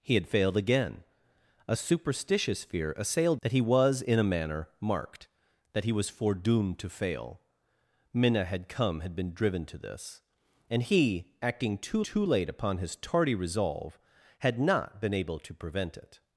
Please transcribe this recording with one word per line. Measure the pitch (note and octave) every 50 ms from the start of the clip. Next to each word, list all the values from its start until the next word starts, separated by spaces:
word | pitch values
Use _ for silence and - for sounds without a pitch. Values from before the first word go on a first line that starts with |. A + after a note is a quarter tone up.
He | _ - B2+
had | G2+ E2+
failed | - - G#2 F#2+ F#2+ F#2
again. | G#2 G2 G#2 B2 C3+ A#2+ D2+ G#1 - - _ _ _ _ _ _ _ _ _ _ _ _
A | - A2+
superstitious | - - - E3+ E3 - D3 C3 - - - F#3+ G#3 - - G2 - -
fear | _ - F2 D#2 D#2 D2+
assailed | - G#2 - - E3 E3 E3+ D#3+ A#2+
that | - A#2
he | B2 C3
was, | A#2 A2+ B2 C3 C3 C#3 C3+ B2+
in | - - A2+ A2+
a | G#2+
manner, | G2 F2+ E2+ D#2+ D#2 D2+ D#2 D#2 - _ _
marked; | G#2 G#2+ G2+ D#2+ - - - - - _ _ _ _ _ _ _ _ _ -
that | G#2+ G2+
he | A#2
was | A2+ G#2 G2+ -
foredoomed | - - A2+ G#2 G2+ F2+ F2+ A2 A#2 A2+ G#2 F#2 E2+
to | - - F#2
fail. | - - G#2 F#2 D#2+ A#1 A1+ A#1+ - - _ _ _ _ _ _ _ _ _ _ _ _ _ _ -
Minna | A#2+ B2 A#2+ A#2 G#2+ F#2
had | F2 F#2+ F2+ F2+ -
come | - - B2 G2 E2+ D#2+
had | D#2+ F#2 E2
been | F2 F#2 F2+ E2
driven | - A2+ G#2 F#2 F2 D#2+
to | - - D2
this; | - G1+ G1+ - - - - - _ _ _ _ _ _ _ _ _ _
and | A#2 A#2+ A#2+
he, | - G3+ F#3 D3 A#2 F#2+ E2+ - _ _ _
acting | - A#2+ - - B2+ G#2+ G2+ G2
too | - - - A3
too | G#3 - - G#3+ G#3
late | F#3 C3+ G2 F2 -
upon | - - A2+ G2+ F#2+ F2
his | F2+ E2 -
tardy | _ - - - E3+ E3+ C#3+ A#2
resolve, | F#2 F2+ E2+ E2+ A2 G2+ E2 D2 - - D#2+ - _ _ _ _ _ _ - _ _
had | - B2+ A#2 A#2
not | C#3 E3+ G3 C3 C2+ - - G2+
been | A2 G#2
able | G#2 F#2+ F#2 E2 E2 D2+
to | - - -
prevent | _ - E2 D2+ G2 F#2+ E2 -
it. | - - _ - _ _ _ _